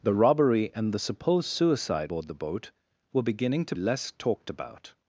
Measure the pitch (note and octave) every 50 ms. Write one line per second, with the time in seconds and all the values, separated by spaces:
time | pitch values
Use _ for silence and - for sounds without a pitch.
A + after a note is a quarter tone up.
0 | - A2 G2+ G2+ A2+ B2+ D3+ D3+ D3 C3 A#2 A2 A2 - - A2+ A2 A2 G#2 G#2
1 | - - G#2+ _ - D#3+ F3+ F3+ E3 - - - E3+ E3+ D3 A#2+ - - F2+ D#2
2 | D#2 D2+ E2+ E2 D#2 D2+ D#2+ C#2+ - D2+ E2+ G#2+ - - _ _ _ _ _ _
3 | _ _ - C3+ A#2+ A#2+ A2 G#2+ B2+ B2 C3+ D#3+ E3+ - - F2+ F2+ G#2+ B2+ C3+
4 | - - _ _ - B2 G#2 - _ - - - - - A2 - - - _ _
5 | _